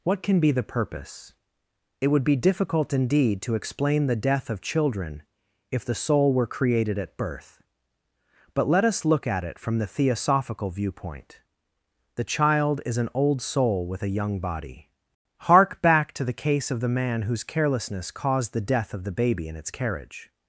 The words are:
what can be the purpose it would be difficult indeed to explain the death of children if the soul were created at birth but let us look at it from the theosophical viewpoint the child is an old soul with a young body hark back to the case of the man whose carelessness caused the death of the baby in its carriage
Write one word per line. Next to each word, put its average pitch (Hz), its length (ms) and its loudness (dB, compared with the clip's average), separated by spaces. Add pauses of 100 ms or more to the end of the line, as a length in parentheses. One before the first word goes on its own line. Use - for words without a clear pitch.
what 190 200 0
can 190 160 4
be 156 100 4
the 127 140 2
purpose - 720 -6 (640)
it 135 80 0
would 143 160 2
be 143 120 4
difficult 165 560 0
indeed 131 520 2
to 117 100 -2
explain 143 540 0
the 127 80 2
death 135 340 0
of 104 100 -4
children 98 640 -2 (480)
if 127 160 -4
the 120 80 -2
soul 143 400 2
were 127 140 2
created 113 500 0
at 95 200 -8
birth - 440 -8 (960)
but 123 120 2
let 180 160 4
us 226 220 0
look 156 220 2
at 95 160 0
it 85 160 -10
from 113 180 -2
the 110 80 0
theosophical 123 880 0
viewpoint 90 680 -8 (760)
the 120 80 -4
child 151 640 2
is 117 120 -2
an 117 160 0
old 143 280 0
soul 104 460 0
with 92 140 -6
a 101 140 -2
young 104 240 -2
body 80 480 -8 (520)
hark 185 420 6
back 160 320 2
to 139 100 -6
the 120 160 -4
case 147 320 -2
of 120 80 -2
the 120 80 -2
man 123 360 0
whose 113 200 -2
carelessness 123 680 -2
caused 135 440 -2
the 113 80 -2
death 113 320 -2
of 92 100 -8
the 98 80 -4
baby 90 380 -2
in 80 80 -10
its 78 120 -12
carriage 80 600 -8 (200)